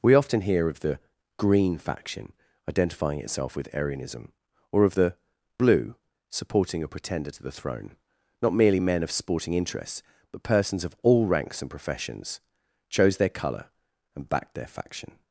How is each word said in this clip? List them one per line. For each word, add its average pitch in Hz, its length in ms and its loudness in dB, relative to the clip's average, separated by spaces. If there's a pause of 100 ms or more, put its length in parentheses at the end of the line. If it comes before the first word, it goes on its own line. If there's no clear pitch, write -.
We 123 120 8
often 135 260 2
hear 87 260 0
of 78 120 -6
the 73 180 -2 (400)
"Green" 98 400 2
faction - 560 -10 (340)
identifying 80 520 -2
itself 64 360 -8
with 71 180 -8
Arianism, 67 580 -6 (400)
or 104 120 4
of 98 120 4
the 90 220 2 (420)
"Blue" 85 380 4 (360)
supporting 90 520 -2
a 76 40 -6
pretender 76 440 -8
to - 120 -20
the 67 80 -8
throne. 55 460 -10 (440)
Not 110 120 2
merely 104 260 6
men 90 260 2
of 80 80 -4
sporting 85 440 -4
interests, - 480 -6 (280)
but - 120 -14
persons 101 420 0
of 82 180 -8
all 120 220 6
ranks 85 380 -2
and 65 80 -10
professions, - 680 -10 (500)
chose 98 260 4
their 92 140 2
colour - 380 -6 (460)
and 71 140 -12
backed - 240 -4
their 60 140 -10
faction. - 500 -14 (140)